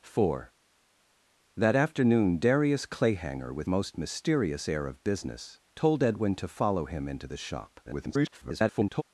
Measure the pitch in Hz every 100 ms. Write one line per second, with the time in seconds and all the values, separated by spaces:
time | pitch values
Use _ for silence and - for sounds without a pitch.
0 | - - 92 67 - _ _ _ _ _
1 | _ _ _ _ _ - 107 127 151 -
2 | 120 117 98 85 117 139 147 139 - -
3 | 117 98 82 67 64 67 76 92 - -
4 | 73 - - 151 92 73 - 78 69 64
5 | 104 98 64 58 - - _ - 156 151
6 | 123 104 107 95 87 - 110 95 71 80
7 | 69 67 67 65 - 69 52 - 58 69
8 | - 143 147 - 62 - 107 - 104 -
9 | -